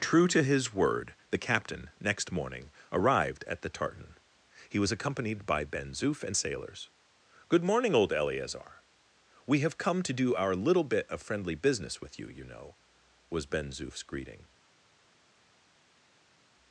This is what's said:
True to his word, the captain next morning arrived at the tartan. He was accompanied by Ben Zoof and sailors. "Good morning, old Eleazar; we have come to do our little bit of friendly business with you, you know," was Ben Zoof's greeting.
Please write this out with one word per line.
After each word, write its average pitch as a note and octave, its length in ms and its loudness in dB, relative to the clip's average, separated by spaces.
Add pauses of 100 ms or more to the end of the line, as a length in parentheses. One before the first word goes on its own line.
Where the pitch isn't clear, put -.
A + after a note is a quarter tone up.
True F3 280 6
to E3 120 6
his C3+ 320 2
word, C#2 420 0 (140)
the G#2 80 0
captain - 600 -4
next - 320 -4
morning C2+ 400 -6 (200)
arrived F2+ 540 2
at - 160 -8
the - 80 -6
tartan. - 460 -6 (540)
He G2+ 100 0
was G2+ 120 2
accompanied A2+ 540 -4
by D2+ 180 0
Ben C#2+ 280 -6
Zoof C3+ 320 -2
and - 140 -4
sailors. - 540 -6 (600)
"Good E3 160 6
morning, A3 280 4
old G2+ 200 6
Eleazar; C#2 720 -4 (600)
we C#3+ 140 4
have D3+ 180 0
come F#3 260 0
to - 100 -2
do B2+ 220 2
our F#2+ 200 2
little D#3 300 4
bit A2 260 0
of E2+ 100 -6
friendly G2 340 -4
business G2 440 0
with - 180 -14
you, G#1+ 120 -12
you B1+ 160 -16
know," B1 320 -18 (520)
was D#2+ 160 -2
Ben C#2+ 260 -4
Zoof's C2+ 320 -10
greeting. C#2 440 -10 (2250)